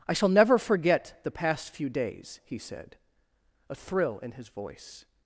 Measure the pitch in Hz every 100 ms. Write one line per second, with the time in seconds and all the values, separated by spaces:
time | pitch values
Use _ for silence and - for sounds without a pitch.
0 | - 175 196 196 220 240 - 196 160 156
1 | - - 143 - 165 156 - - 143 135
2 | 113 - - - _ 117 - - - -
3 | _ _ _ _ _ _ _ 139 - 190
4 | 151 104 123 113 117 - 98 - - -
5 | _ _